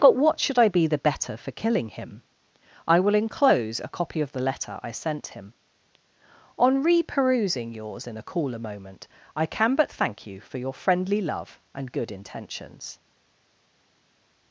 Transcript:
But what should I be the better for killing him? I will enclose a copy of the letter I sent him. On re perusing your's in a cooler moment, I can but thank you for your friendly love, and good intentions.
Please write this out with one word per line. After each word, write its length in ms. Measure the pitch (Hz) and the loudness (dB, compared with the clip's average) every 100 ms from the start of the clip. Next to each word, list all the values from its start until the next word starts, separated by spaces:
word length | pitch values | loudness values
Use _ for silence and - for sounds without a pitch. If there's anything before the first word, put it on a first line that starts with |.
But 140 | 277 | 8
what 240 | 247 302 - | 6 2 2
should 180 | - 247 | 0 4
I 100 | 220 | 4
be 200 | 180 160 | 4 2
the 100 | 151 | 2
better 400 | 151 - - 110 | 0 0 -8 -8
for 140 | - | -8
killing 380 | - 226 214 113 | -4 -2 0 -2
him? 320 | - 110 110 _ _ _ _ _ - - | -10 -12 -14 _ _ _ _ _ -14 2
I 120 | 170 | 4
will 140 | 196 | 6
enclose 680 | 208 220 - 277 160 110 113 | 2 0 2 4 4 2 -6
a 80 | - | -8
copy 320 | - 170 160 | -6 -4 -2
of 120 | 147 | -4
the 100 | 127 | -2
letter 380 | 131 131 - 101 | -2 -2 -8 -8
I 100 | 120 | -10
sent 360 | - 160 151 - | -6 -6 -6 -8
him. 260 | 110 98 _ _ _ _ _ _ _ _ - _ - | -14 -16 _ _ _ _ _ _ _ _ -20 _ 2
On 240 | 254 269 | 2 4
re 200 | 302 339 | 4 2
perusing 680 | 320 - 262 254 202 131 117 | 2 0 2 2 0 -2 -6
your's 360 | 110 107 104 123 | -8 -8 -8 -8
in 100 | 110 | -10
a 60 | |
cooler 340 | - 180 143 117 | -6 -2 -2 -4
moment, 500 | 113 104 95 95 - - - | -6 -8 -12 -16 -20 -20 -12
I 100 | - | -4
can 300 | 160 - 226 | -4 0 2
but 160 | 269 285 | 2 0
thank 340 | - 160 104 | 0 -4 -4
you 160 | 107 95 | -12 -14
for 160 | - 131 | -8 -6
your 160 | 127 | -6
friendly 480 | - - 180 185 208 | -2 2 2 2 0
love, 380 | 175 95 85 - _ | 0 -4 -8 -16 _
and 160 | - 131 | -10 -6
good 200 | 139 113 | -4 -4
intentions. 880 | 95 104 123 110 - - 147 - - _ _ _ _ _ _ _ _ _ _ _ _ _ _ _ | -8 -10 -12 -10 -12 -14 -14 -16 -16 _ _ _ _ _ _ _ _ _ _ _ _ _ _ _